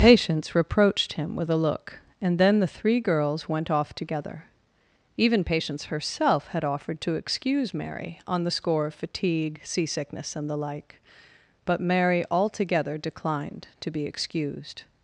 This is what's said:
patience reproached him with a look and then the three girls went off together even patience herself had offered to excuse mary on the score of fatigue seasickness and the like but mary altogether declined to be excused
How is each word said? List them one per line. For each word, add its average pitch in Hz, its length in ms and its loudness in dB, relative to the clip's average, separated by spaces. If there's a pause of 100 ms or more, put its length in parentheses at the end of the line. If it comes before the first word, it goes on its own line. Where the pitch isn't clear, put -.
patience 202 540 6
reproached - 580 4
him 151 220 -4
with 165 120 -2
a 165 80 0
look - 440 -2 (220)
and 175 160 2
then 202 220 6
the 190 60 4
three 226 360 0
girls 156 480 0
went 156 200 -2
off 151 220 0
together 156 520 -8 (720)
even 220 260 4
patience 160 400 -2
herself 160 680 0
had 160 120 -2
offered 147 380 -4
to 165 140 -2
excuse 262 580 -2
mary 156 520 -8
on 180 180 -2
the 175 60 0
score 156 360 0
of 151 80 -8
fatigue 160 680 -4
seasickness - 720 -6
and 147 140 -6
the 151 60 -2
like 147 460 -8 (640)
but - 160 0
mary 180 480 2
altogether 175 680 0
declined 151 720 -6 (140)
to - 80 -4
be 151 160 -4
excused - 760 -8 (200)